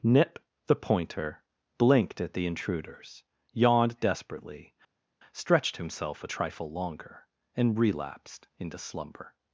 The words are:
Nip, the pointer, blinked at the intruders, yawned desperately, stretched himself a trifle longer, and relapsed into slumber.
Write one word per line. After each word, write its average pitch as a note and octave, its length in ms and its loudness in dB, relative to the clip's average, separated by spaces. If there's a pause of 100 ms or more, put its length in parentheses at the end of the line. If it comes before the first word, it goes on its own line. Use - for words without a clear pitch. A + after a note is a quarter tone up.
Nip, B2 360 4 (280)
the C#3 100 4
pointer, E2 640 -2 (340)
blinked A#2+ 440 4
at F2 120 -4
the F2+ 140 -2
intruders, - 800 -6 (280)
yawned A#2 460 4
desperately, D#2 760 -4 (580)
stretched - 440 0
himself D#2 480 -6
a - 40 -12
trifle D#2+ 440 -6
longer, E2+ 560 -8 (300)
and A#2+ 200 2
relapsed D#2+ 720 -2 (100)
into E2+ 220 -8
slumber. - 560 -12 (200)